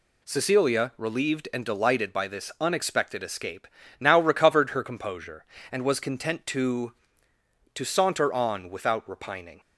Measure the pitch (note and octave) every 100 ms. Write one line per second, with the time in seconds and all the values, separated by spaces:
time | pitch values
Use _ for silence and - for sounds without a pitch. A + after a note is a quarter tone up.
0 | _ _ - C#3+ - G3+ D#3 A2+ B2 -
1 | A2 A#2+ D3+ D#3 - B2+ A#2 G2+ A2+ B2+
2 | G2+ F#2+ G2 G2 - - A3+ - - A#2+
3 | - G#2 F2 - F#2+ E2+ - _ - -
4 | C#3 E3+ D#3+ - D#3+ D3+ C#3 C3+ A#2 A#2+
5 | G#2 F2+ E2 D#2 _ - - C3 C3 C3+
6 | C#3 B2+ D#3 E3 - C3+ B2+ B2 A#2 _
7 | _ _ _ _ _ _ _ - C3+ -
8 | F#3+ E3 C#3+ B2 A#2+ G2+ F2 F#2+ A#2+ A2+
9 | - F#2 - F#2+ E2+ D#2+ _